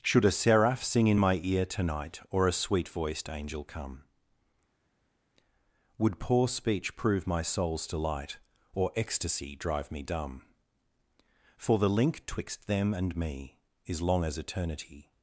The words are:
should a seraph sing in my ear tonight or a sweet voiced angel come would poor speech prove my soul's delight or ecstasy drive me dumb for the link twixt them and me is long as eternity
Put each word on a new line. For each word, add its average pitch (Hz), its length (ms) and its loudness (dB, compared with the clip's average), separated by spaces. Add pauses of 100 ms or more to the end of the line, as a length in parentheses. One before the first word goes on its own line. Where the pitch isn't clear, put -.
should 113 220 4
a 98 60 8
seraph 113 520 4
sing 113 240 4
in 104 120 6
my 95 260 4
ear 92 220 2
tonight 78 540 -4 (100)
or 92 180 2
a 87 40 4
sweet 90 360 0
voiced 78 400 -6
angel 76 360 -8
come 67 400 -12 (1900)
would 110 240 2
poor 127 260 2
speech - 480 -4
prove 98 320 0
my 85 160 0
soul's 82 440 -2
delight 78 520 -4 (360)
or 95 200 0
ecstasy 71 600 -6
drive 76 340 -4
me 71 120 -8
dumb 71 420 -6 (1120)
for 110 220 2
the 101 100 4
link 117 380 0
twixt - 400 -10
them 101 280 0
and 90 220 -2
me 71 420 -6 (280)
is 82 160 -4
long 87 220 2
as 76 120 -2
eternity 78 760 -8 (120)